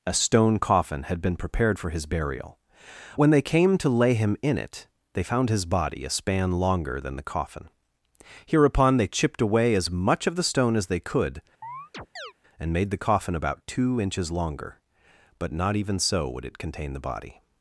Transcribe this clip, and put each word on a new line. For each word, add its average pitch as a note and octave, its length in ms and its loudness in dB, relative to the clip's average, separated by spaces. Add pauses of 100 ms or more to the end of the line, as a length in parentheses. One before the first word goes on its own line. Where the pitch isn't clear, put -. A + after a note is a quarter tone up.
A F2+ 80 -2
stone A2 420 4
coffin F2 460 0
had F2 180 -6
been F2+ 140 0
prepared G#2+ 420 -2
for E2+ 140 -6
his D#2 160 -6
burial, D2 500 -6 (600)
when D3 140 6
they C#3+ 100 6
came F3+ 360 4
to D3 120 0
lay A#2+ 240 4
him G#2+ 280 2
in C#3 160 0
it, - 300 -10 (240)
they F#2 120 -4
found A#2+ 260 0
his G2+ 160 0
body D#2 400 -2
a C#2 40 -8
span F#2+ 420 0
longer F2 500 0
than C2+ 160 -8
the - 140 -12
coffin. - 360 -8 (800)
Hereupon C#3 500 6
they G#2+ 120 4
chipped - 340 -2
away A2+ 320 4
as F2 160 0
much F#2 360 0
of E3+ 100 -2
the F3 140 -2
stone A#2 280 2
as G2 80 0
they F2+ 140 -2
could, D2+ 420 -2 (1160)
and D#2+ 140 -4
made F#2+ 180 0
the G2 60 -2
coffin G2 380 -2
about D2 320 -4
two B2+ 340 -2
inches F#2+ 300 -4
longer; E2+ 500 -6 (580)
but F2 140 -4
not F#2 240 0
even G2+ 220 0
so D#2+ 320 0
would B1 160 -8
it - 100 -12
contain D2 380 -8
the C2+ 120 -8
body. A1 360 -10 (200)